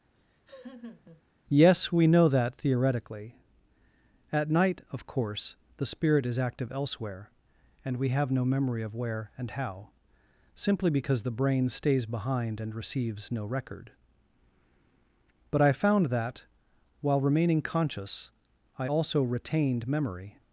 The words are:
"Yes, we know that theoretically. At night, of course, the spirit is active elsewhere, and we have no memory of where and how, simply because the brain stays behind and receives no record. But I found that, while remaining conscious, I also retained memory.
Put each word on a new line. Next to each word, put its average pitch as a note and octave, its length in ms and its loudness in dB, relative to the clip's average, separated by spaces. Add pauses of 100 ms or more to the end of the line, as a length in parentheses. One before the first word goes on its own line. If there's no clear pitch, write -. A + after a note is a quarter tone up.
(1500)
"Yes, E3 440 6
we E3 140 6
know E3+ 200 8
that B2 260 2
theoretically. A#2+ 840 -2 (960)
At D3+ 180 0
night, E3+ 320 2 (100)
of - 140 -10
course, G#2+ 500 -6 (220)
the C#3 80 -4
spirit D3+ 400 0
is B2 120 -2
active B2 340 -4
elsewhere, A2 580 -8 (560)
and B2+ 100 -2
we C3 140 -2
have C3+ 200 0
no C3 140 2
memory B2+ 380 0
of A2 120 -8
where A2+ 440 -6
and B2 140 -8
how, G#2 380 -8 (640)
simply F#3+ 360 0
because C3+ 320 0
the A#2+ 100 -4
brain C3 380 2
stays C3 360 0
behind A2+ 540 -4
and A2 140 -8
receives A2+ 580 -4
no A2 140 -2
record. G#2+ 460 -8 (1600)
But C#3+ 120 2
I C#3+ 100 6
found G3+ 360 2
that, A#2+ 360 -4 (560)
while C#3 220 2
remaining D#3 400 2
conscious, C#3+ 680 -4 (480)
I C3 120 -4
also D3+ 360 0
retained B2 680 0
memory. G#2 520 -4 (120)